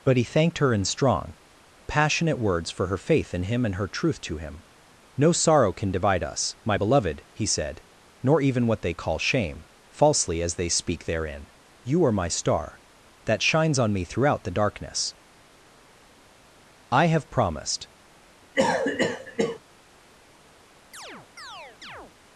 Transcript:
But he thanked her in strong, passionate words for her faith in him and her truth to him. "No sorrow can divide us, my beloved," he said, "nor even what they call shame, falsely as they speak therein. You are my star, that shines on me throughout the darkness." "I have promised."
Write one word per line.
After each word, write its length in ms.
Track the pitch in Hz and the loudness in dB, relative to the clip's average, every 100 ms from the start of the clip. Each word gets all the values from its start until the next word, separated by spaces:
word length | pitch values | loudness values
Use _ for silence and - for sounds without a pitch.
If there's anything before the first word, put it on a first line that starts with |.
But 140 | - 127 | 4 2
he 60 | |
thanked 340 | 117 160 165 - | 2 2 2 2
her 160 | 143 | 2
in 120 | 107 | 2
strong, 500 | 98 - 135 90 85 - - - - - - | 0 0 2 2 -2 -16 -20 -20 -20 -18 -2
passionate 520 | 151 151 - 165 127 | 0 2 2 0 0
words 320 | 107 85 85 | 0 0 -2
for 160 | - 92 | -4 -2
her 100 | 95 | -2
faith 360 | - 156 82 | 2 0 0
in 100 | 90 | -4
him 220 | 92 120 | -2 -2
and 100 | 120 | -2
her 120 | 92 98 | -2 -6
truth 320 | - 170 - | -2 -2 -2
to 160 | - 80 | -8 -10
him. 280 | 78 78 - - - - - | -10 -14 -20 -20 -20 -20 -12
"No 160 | - 156 | 2 2
sorrow 400 | 170 - 156 107 | 4 4 6 4
can 200 | - 98 | 0 -4
divide 320 | 92 101 92 | 0 2 0
us, 320 | 71 - - - | -2 -6 -8 -6
my 120 | - | -2
beloved," 520 | 98 104 139 92 73 - | 0 2 2 2 -6 -12
he 140 | - 107 | -6 -4
said, 360 | - 73 65 - - - - | -2 -4 -10 -20 -20 -20 -4
"nor 180 | 127 156 | 2 4
even 280 | 139 127 117 | 4 2 0
what 140 | 107 | 0
they 120 | 92 | -2
call 240 | 82 - 78 | -4 -4 -2
shame, 480 | - 135 87 73 - - - | 0 -2 -2 -8 -18 -20 -20
falsely 500 | - 147 143 - 82 | 2 4 4 0 -2
as 140 | 85 | -2
they 140 | - 87 | -2 -2
speak 360 | - - 82 | -2 -2 -4
therein. 460 | - 82 78 71 76 - - - | -2 -4 -4 -10 -18 -20 -20 -14
You 220 | 120 165 | -2 2
are 80 | 147 | 4
my 160 | 104 87 | 2 0
star, 520 | - - 92 76 - - - - - | -2 0 -2 -4 -14 -20 -20 -20 -12
that 180 | - 107 | -2 0
shines 340 | - 160 160 147 | 2 2 2 2
on 160 | 113 | 2
me 120 | 98 | 0
throughout 400 | 87 - 139 104 | -2 0 2 2
the 80 | 107 | -2
darkness." 600 | 90 104 - 80 - - - - - - - - - - - - - - - - - - - - | 0 0 -2 -10 -6 -6 -8 -20 -20 -20 -20 -20 -20 -20 -20 -20 -20 -20 -20 -20 -20 -20 -20 0
"I 140 | 127 170 | 2 4
have 220 | 160 - | 2 0
promised." 600 | - 98 76 - - - - - - - - - - 262 - 269 - - - - - - - - - - - - - - - - - - - - - 587 320 - 698 587 392 277 220 - 523 320 - - | 0 0 -2 -6 -8 -8 -20 -20 -20 -20 -20 -4 0 0 0 -2 -2 -2 -4 -10 -4 -4 -4 -16 -20 -20 -20 -20 -20 -20 -20 -20 -20 -20 -20 -20 -20 -18 -18 -20 -18 -16 -16 -18 -18 -18 -18 -20 -20 -20